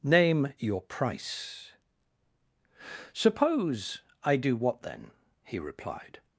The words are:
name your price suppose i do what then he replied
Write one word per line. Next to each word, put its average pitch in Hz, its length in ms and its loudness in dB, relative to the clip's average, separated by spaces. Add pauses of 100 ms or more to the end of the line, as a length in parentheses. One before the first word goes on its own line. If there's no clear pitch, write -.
name 160 540 6
your 104 240 -2
price - 920 -8 (1400)
suppose 214 880 2 (240)
i 143 140 2
do 131 180 2
what 120 260 -2
then 55 300 -12 (320)
he - 160 -8
replied - 640 -10 (160)